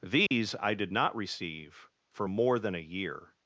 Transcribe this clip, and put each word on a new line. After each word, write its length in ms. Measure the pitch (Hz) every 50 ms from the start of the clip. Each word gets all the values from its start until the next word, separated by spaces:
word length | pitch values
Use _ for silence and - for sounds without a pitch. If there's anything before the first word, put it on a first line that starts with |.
These 540 | - 92 104 156 208 - 131 117 110 98 - -
I 140 | - 104 107
did 180 | 101 101 90
not 240 | 92 113 143 - -
receive 760 | 117 101 90 - - 92 85 78 78 78 73 - - - - _ _ _ _
for 180 | _ - 104
more 360 | 95 95 107 120 127 123 117
than 160 | 104 104 92
a 120 | 85 80
year. 460 | 78 90 95 95 82 69 - - - _ _ _